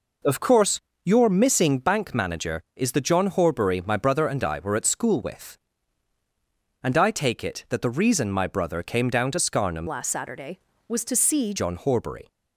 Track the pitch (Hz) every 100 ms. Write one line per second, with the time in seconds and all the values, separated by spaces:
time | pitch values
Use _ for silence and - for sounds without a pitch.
0 | _ _ 147 135 - 240 196 - _ _
1 | 175 226 233 185 262 - 170 135 151 214
2 | - 120 90 82 82 80 _ - 127 147
3 | 131 170 196 190 170 139 98 92 95 104
4 | 135 139 156 135 82 73 90 107 - -
5 | 233 160 76 - - - _ _ _ _
6 | _ _ _ _ _ _ _ _ 131 143
7 | 202 - 135 107 92 - - 120 127 123
8 | 226 180 107 98 92 98 85 85 - 120
9 | 123 120 131 180 - 135 98 80 85 135
10 | - 143 135 131 139 185 _ _ _ 226
11 | - 247 - 302 220 202 87 87 - 120
12 | 82 60 - _ _